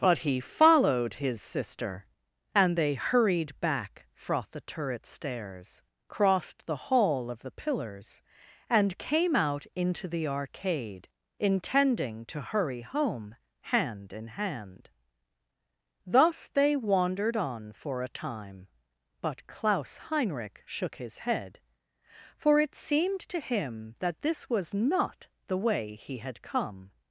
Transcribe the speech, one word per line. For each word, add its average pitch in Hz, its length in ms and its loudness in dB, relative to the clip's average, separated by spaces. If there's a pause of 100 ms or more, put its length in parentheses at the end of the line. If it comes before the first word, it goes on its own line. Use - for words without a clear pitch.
But 180 180 4
he 135 200 0
followed 156 800 6
his 127 220 -2
sister 104 640 -6 (480)
and 185 200 6
they 147 200 2
hurried 180 640 2
back 135 540 -4
froth 139 360 -4
the - 120 -12
turret 135 440 -4
stairs, 104 800 -8 (240)
crossed - 580 0
the 151 240 -4
hall 160 420 2
of 120 120 -10
the - 80 -8
pillars, 113 720 -6 (480)
and 202 280 4
came 320 400 2
out 147 360 0
into 180 360 0
the 160 180 -2
arcade, 139 800 -4 (320)
intending 190 840 2
to - 160 -6
hurry 135 400 -2
home 120 540 -2 (260)
hand 110 500 -2
in 110 180 -8
hand. 113 600 -8 (1160)
Thus 269 440 4
they 294 260 2
wandered 202 640 0
on 120 340 -4
for 127 300 -4
a 127 80 -4
time; 101 580 -8 (540)
but - 240 -4
Klaus - 640 -2
Heinrich 175 560 -2
shook - 300 -6
his 120 240 -8
head, 120 420 -4 (760)
for 294 240 4
it 302 140 0
seemed 349 460 0 (100)
to 349 100 -4
him 117 600 -4
that 175 220 -2
this - 280 -2
was 196 240 0
not 220 540 0 (180)
the 190 140 -2
way 147 340 0
he 123 240 -8
had 120 240 -8
come. 101 500 -4 (200)